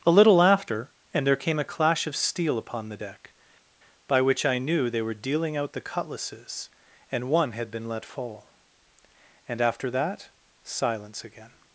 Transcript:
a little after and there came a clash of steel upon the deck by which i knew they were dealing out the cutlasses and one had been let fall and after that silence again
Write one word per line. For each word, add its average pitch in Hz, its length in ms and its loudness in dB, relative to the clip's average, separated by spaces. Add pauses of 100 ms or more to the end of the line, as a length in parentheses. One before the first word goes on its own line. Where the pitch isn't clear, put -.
a 170 80 6
little 196 300 8
after 175 480 2 (240)
and 135 140 0
there 139 80 6
came 156 240 -2
a 143 40 -4
clash 156 440 0
of 143 80 -8
steel 156 420 -2
upon 110 320 -6
the 104 80 -10
deck 101 380 -14 (760)
by 131 140 4
which 131 240 2
i 127 140 2
knew 135 320 0
they 117 100 -2
were 110 140 -4
dealing 151 420 -4
out 143 160 -4
the 127 80 -6
cutlasses - 880 -10 (420)
and 123 180 -4
one 147 240 2
had 110 180 -6
been 113 180 -8
let 113 160 -8
fall 117 460 -12 (1000)
and 120 140 -2
after 120 260 0
that 147 400 -4 (340)
silence 110 600 -6
again 113 280 -20 (220)